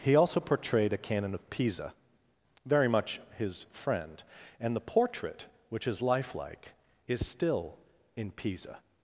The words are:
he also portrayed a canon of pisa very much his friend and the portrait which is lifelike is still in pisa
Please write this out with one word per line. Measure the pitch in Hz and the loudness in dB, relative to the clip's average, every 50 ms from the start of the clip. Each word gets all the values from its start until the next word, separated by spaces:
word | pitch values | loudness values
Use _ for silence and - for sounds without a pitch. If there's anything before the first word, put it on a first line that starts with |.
he | - 139 139 | 4 6 6
also | 147 175 170 - 175 | 6 6 6 2 -2
portrayed | - - 147 135 - - - 110 107 104 101 | 2 2 0 0 2 0 2 4 4 2 0
a | |
canon | 98 - - 110 101 101 98 98 | -2 -2 -2 -2 0 0 -2 -4
of | - - - | -6 -8 -10
pisa | - - 131 117 92 - 76 - - _ _ _ _ _ _ _ _ _ _ _ _ - _ | -4 0 0 0 0 -2 -8 -10 -12 _ _ _ _ _ _ _ _ _ _ _ _ -20 _
very | 131 147 147 135 | 2 4 4 6
much | 120 117 107 101 - - - - - - | 6 4 4 2 0 -8 -10 -12 -18 -6
his | - 113 98 87 - - _ | -4 -4 -4 -4 -8 -14 _
friend | - - - 143 120 90 80 80 - - - _ - - - - - _ | -18 -6 -2 -2 -2 -2 -2 -8 -14 -18 -20 _ -20 -20 -20 -20 -12 _
and | 117 117 117 | -4 -2 -2
the | 110 | -2
portrait | - - - 220 247 240 - - - 80 - - - - _ _ _ _ | -6 2 2 2 2 2 -2 -6 -8 -8 -8 -10 -16 -18 _ _ _ _
which | 113 110 - | -8 -4 -4
is | 131 107 - | -4 -4 -2
lifelike | 123 127 127 131 131 - - 76 69 76 - - - - - _ _ _ _ _ _ | 0 2 2 2 0 -6 -8 -8 -8 -10 -12 -16 -18 -20 -20 _ _ _ _ _ _
is | - 123 117 - | -4 -2 -2 -2
still | - - - 175 170 147 98 87 76 - - _ _ _ _ _ _ _ | -6 -2 -2 0 0 0 0 -2 -6 -14 -18 _ _ _ _ _ _ _
in | 120 107 98 | -8 -8 -8
pisa | - - - 107 92 87 - - 57 - _ _ _ _ | -8 -4 -4 -4 -4 -4 -10 -14 -16 -18 _ _ _ _